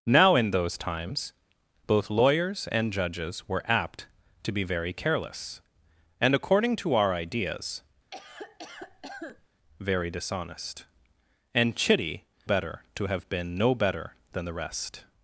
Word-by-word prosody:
Now 155 +10 +9
in 115 -3 +4
those 90 -3 0
times 85 -1 -5 0.5
both 105 -1 +2
lawyers 150 - +3
and 110 -2 +1
judges 85 -3 -4
were - - -2
apt - - 0 0.4
to - - -2
be 100 -1 -1
very 90 -1 -3
careless, - - -3 0.6
and 125 +3 +6
according 205 - +3
to - - -1
our 100 -3 +4
ideas, 85 -1 -4 2.0
very 90 -3 -1
dishonest, 85 -1 -7 0.7
and 120 -1 +4
Chitty - - +2 0.2
better - - -1
to 100 - -3
have 95 -2 -4
been 85 -2 -4
no 120 +7 +4
better 100 -5 -1 0.2
than 90 - -5
the 85 -1 -7
rest. 85 - -6
100 Hz, 125 wpm, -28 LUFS, 85-120 Hz, 2.0 s, Now